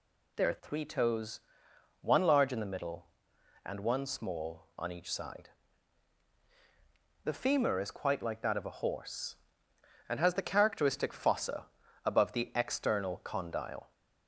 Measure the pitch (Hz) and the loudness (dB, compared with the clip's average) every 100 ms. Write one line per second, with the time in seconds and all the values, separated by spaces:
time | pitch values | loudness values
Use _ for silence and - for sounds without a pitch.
0 | _ _ _ - - 85 - 151 151 - | _ _ _ 0 0 0 -4 -4 -4 0
1 | 120 113 107 - _ _ _ - _ _ | 2 2 -4 -10 _ _ _ -20 _ _
2 | 104 143 180 147 135 120 101 92 85 85 | 4 4 6 6 4 0 -2 -4 -6 -8
3 | - _ _ _ _ _ - 98 104 131 | -14 _ _ _ _ _ -8 -4 0 0
4 | 135 - 104 85 80 82 - - 87 87 | -2 -6 -4 -4 -4 -8 -16 -6 -6 -6
5 | - - 80 - - _ _ _ _ _ | -8 -8 -8 -10 -16 _ _ _ _ _
6 | _ _ _ _ _ _ _ _ _ _ | _ _ _ _ _ _ _ _ _ _
7 | _ _ - 143 262 285 175 95 101 - | _ _ -6 -2 2 2 2 2 -2 -2
8 | 139 143 113 110 113 104 92 - 110 78 | 0 0 -2 -2 0 0 -4 -2 -2 -2
9 | - - - - _ _ _ _ _ - | -8 -10 -10 -12 _ _ _ _ _ -20
10 | - 120 180 180 - - 214 - 143 - | -6 2 2 2 0 4 4 4 0 2
11 | 135 - 120 101 - - - _ _ _ | -4 2 2 2 -2 -6 -10 _ _ _
12 | 110 107 101 120 113 120 120 - 127 104 | 2 4 4 0 -2 -2 -2 -2 0 2
13 | 95 90 - 95 87 - 60 - - _ | 0 -4 -4 -4 -2 -4 -4 -10 -14 _
14 | _ _ | _ _